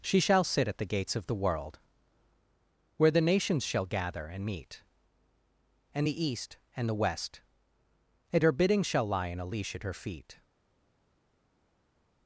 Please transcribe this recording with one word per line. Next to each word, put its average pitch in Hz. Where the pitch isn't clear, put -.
She -
shall 190
sit -
at 104
the 107
gates 95
of -
the 120
world, 82
where 156
the 165
nations 170
shall 98
gather 87
and 92
meet, 98
And 147
the 156
East -
and 120
the 110
West 98
and 160
Her 160
bidding 185
shall 127
lie 92
in 87
a 90
leash 98
at 90
Her 95
feet. -